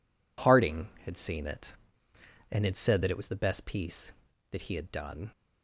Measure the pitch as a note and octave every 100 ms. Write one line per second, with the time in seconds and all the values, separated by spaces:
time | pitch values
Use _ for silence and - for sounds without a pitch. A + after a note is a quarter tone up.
0 | _ _ _ - B2+ B2+ F2 D#2+ F#2 -
1 | - F#2 - D#2+ D2 - - - _ _
2 | _ - - - - G#2+ G2+ F#2 - G2+
3 | F#2 F2 - G2 G2 - - G#2 E2 -
4 | - - _ _ _ - - E2 D#2+ -
5 | D2 C#2+ G#2 _ _ _